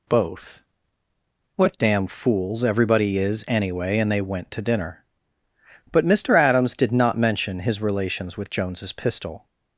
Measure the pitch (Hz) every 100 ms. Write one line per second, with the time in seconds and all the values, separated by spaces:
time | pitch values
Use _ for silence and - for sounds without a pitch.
0 | _ 120 87 78 - - _ _ _ _
1 | _ _ _ _ _ - 185 _ 110 101
2 | 95 - 127 104 92 113 120 107 110 110
3 | 104 95 98 110 - 113 98 90 90 107
4 | 107 104 95 95 - - 107 113 85 -
5 | _ _ _ _ _ _ _ - _ 165
6 | 165 208 - 190 143 127 127 - 120 123
7 | 120 113 113 104 - 92 98 104 107 101
8 | 95 - 90 - 101 - 92 90 98 -
9 | 123 - 87 80 _ _ _